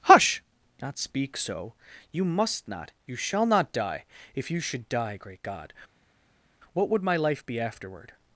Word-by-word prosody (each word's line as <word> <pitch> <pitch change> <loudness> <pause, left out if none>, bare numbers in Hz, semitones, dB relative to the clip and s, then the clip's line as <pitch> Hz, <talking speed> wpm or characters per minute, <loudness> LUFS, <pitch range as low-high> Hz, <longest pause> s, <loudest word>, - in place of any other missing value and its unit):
"Hush! - - +11 0.4
not 135 +1 -8
speak 135 0 -3
so. - - -5 0.4
You 185 +4 0
must 210 +6 0
not, 90 -7 -10
you 125 - -9
shall 200 - +1
not 210 -5 +4
die! - - -3 0.3
If 135 -1 -5
you 170 +1 -1
should 130 -8 -5
die 115 -5 -2
great 95 -1 -18
God! 100 0 -9 1.0
what 200 +4 +1
would 220 -3 +2
my 180 -2 +3
life 150 -3 0
be 120 -3 -4
afterward?" 95 -6 -8
135 Hz, 165 wpm, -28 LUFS, 110-180 Hz, 1.0 s, Hush